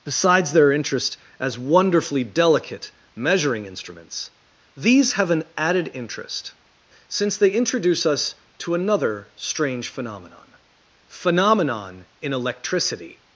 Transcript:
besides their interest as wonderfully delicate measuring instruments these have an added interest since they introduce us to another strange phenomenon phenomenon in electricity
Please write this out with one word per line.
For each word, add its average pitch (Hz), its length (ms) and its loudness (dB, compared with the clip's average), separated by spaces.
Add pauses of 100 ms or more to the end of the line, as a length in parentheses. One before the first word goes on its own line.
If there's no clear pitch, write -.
besides 180 500 2
their 147 180 6
interest 143 460 -2 (220)
as 123 200 -6
wonderfully 151 640 2
delicate 139 680 0 (240)
measuring 135 500 0
instruments 87 640 -14 (440)
these 240 380 2
have 185 160 0
an 160 140 0 (140)
added 165 360 -2
interest - 600 -12 (540)
since 202 300 -2
they 196 140 6
introduce 190 540 0
us 147 300 0 (240)
to 170 140 -4
another 165 600 0
strange 131 540 -4
phenomenon 104 480 -10 (720)
phenomenon 156 1000 0 (160)
in 147 100 -6
electricity 123 920 -4 (140)